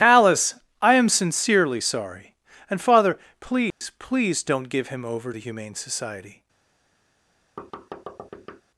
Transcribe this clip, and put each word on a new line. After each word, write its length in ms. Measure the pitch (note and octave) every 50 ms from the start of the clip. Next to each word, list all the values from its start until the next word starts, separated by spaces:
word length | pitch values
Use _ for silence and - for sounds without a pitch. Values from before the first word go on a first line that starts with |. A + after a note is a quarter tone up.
"Alice, 540 | G#3+ A#3 A#3+ B3 A3 F#3+ D#3+ - - - - - _ _ _ _
I 140 | - A3+ B3+
am 140 | C4 A#3+ G#3
sincerely 680 | - - F#3+ E3+ - - - - G#3+ G3 F3 C#3+ B2 A2+
sorry." 540 | - - - A#2+ G#2 F#2 F2+ F2+ - - _ _ _ _ - - - _
"And, 100 | G3+ F3+
Father, 380 | - B3+ A#3+ A3+ G3+ F#3+ D#3+ - _ _ _ _
please, 520 | - - B3+ B3+ A#3+ G3+ - _ - - _ _
please 420 | - - B3+ C4 A#3 F#3+ D#3 -
don't 260 | - - C#3+ C3+ C3
give 200 | B2 C#3 C3+ B2
him 180 | - C#3 B2+ A#2+
over 260 | A#2 A#2 A2+ A2+ B2
the 80 | A2+ A2+
Humane 380 | G#2 A#2+ A2 A2 G#2+ G#2+ G2+
Society." 680 | - - C3+ - - B2+ A2 G#2 G2 F#2 G2+ G2 _ _ _ _ _ _ _ _ _ _ _ _ _ _ _ _ _ _ _ _ _ _ _ _ - - - - - - _ - - _ - - - - - - - - - - _ _ _ _